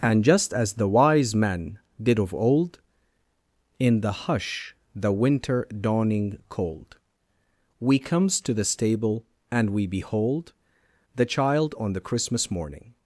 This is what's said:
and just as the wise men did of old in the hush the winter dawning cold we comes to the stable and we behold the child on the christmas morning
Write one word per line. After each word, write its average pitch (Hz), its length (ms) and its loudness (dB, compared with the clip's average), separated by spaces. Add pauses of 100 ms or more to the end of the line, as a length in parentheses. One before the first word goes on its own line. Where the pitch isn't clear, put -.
and 110 220 4
just 170 280 4
as 107 220 -2
the 104 140 -2
wise 127 480 4
men 98 420 -2 (240)
did 113 160 2
of 95 160 -2
old 135 460 0 (1000)
in 120 220 4
the 104 100 0
hush - 640 -6 (200)
the 104 160 0
winter 123 560 0 (120)
dawning 107 600 0 (100)
cold - 480 -6 (840)
we 131 200 2
comes 185 420 0
to 131 120 -2
the 104 120 0
stable 110 600 -2 (260)
and 113 180 0
we 101 160 0
behold 107 680 -2 (640)
the 123 100 2
child 147 520 0
on 104 160 -4
the 92 80 -4
christmas - 480 -4
morning 82 460 -8 (100)